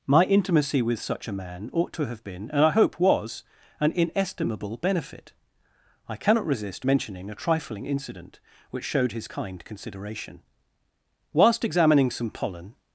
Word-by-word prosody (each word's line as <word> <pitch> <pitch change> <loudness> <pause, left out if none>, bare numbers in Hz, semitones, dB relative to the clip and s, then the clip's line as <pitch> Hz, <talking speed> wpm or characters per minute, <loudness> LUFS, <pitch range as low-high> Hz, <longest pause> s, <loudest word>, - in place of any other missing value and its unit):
My 150 +6 +7
intimacy 170 -8 +3
with 115 -1 -1
such - - -5
a 110 - -5
man 95 +2 -8
ought 170 +1 -1
to 155 - -2
have 115 -2 -9
been, 100 +2 -9
and 150 +1 +5
I 160 - +5
hope 220 -4 +3
was, 120 - +2 0.4
an 150 +1 +3
inestimable 165 - -2
benefit. 180 -4 -3 0.8
I 110 - -6
cannot 215 - +3
resist 105 - -3
mentioning 105 -8 -1
a 105 - -9
trifling 155 -11 -2
incident, 140 -1 -6 0.3
which - - -7
showed 125 -2 +1
his 115 -1 -7
kind 95 -2 -8
consideration. 105 0 -10 0.9
Whilst 230 0 +5
examining 155 -6 +5
some 120 -2 -4
pollen 95 +6 -7
135 Hz, 155 wpm, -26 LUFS, 105-165 Hz, 0.9 s, My